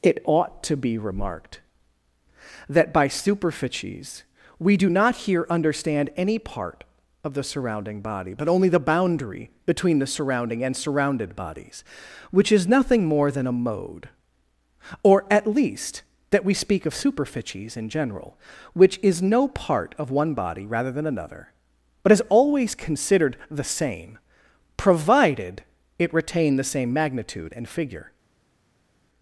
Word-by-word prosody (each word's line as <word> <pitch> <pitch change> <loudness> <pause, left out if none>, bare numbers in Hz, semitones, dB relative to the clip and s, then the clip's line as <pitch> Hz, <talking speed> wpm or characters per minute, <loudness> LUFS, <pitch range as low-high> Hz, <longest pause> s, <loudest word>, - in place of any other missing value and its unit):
It - - +4
ought - - +1
to 150 - -1
be 125 -4 -3
remarked 100 -5 -9 1.1
that - - +3
by 145 - +5
superficies 155 -2 -4 0.3
we 200 +4 +4
do 195 0 +3
not 210 +7 +4
here 180 -4 -1
understand 155 -3 0
any 210 +5 -1
part - - -11 0.4
of 150 -3 -8
the 140 - -3
surrounding 110 -7 -7
body, 95 -3 -8
but 150 +9 -7
only 185 +2 +4
the 175 0 +4
boundary 160 - -1
between 170 -3 +2
the 135 - -1
surrounding 125 -4 -3
and 130 0 -2
surrounded 140 -3 -2
bodies, - - -13 0.5
which 200 +3 +4
is 205 -4 +5
nothing 250 -3 +4
more 145 -2 +2
than 140 -2 -3
a 125 - -2
mode; 120 -4 -6 0.9
or 195 -1 +7
at 210 0 +4
least 220 +7 -1 0.3
that 205 -1 +3
we 200 - +3
speak 190 -3 -1
of 155 - -4
superficies 115 - -5
in 110 -2 -8
general 125 -9 -6 0.3
which 190 +1 +6
is 190 -4 +3
no 235 +8 +3
part - - -4
of 150 -4 -7
one 150 +3 0
body 90 - -6
rather 115 +4 -3
than 150 +4 -5
another, 155 - -8 0.5
but 195 - +6
is 215 +2 +7
always 255 +2 +4
considered 150 -2 +1 0.2
the 145 -3 -6
same, - - -5 0.6
provided 155 - +3 0.4
it 170 -1 0
retain 165 -3 +1
the 135 - 0
same 130 -2 -2
magnitude 130 - -4
and 120 0 -11
figure. 160 -6 -8
150 Hz, 145 wpm, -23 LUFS, 125-190 Hz, 1.1 s, or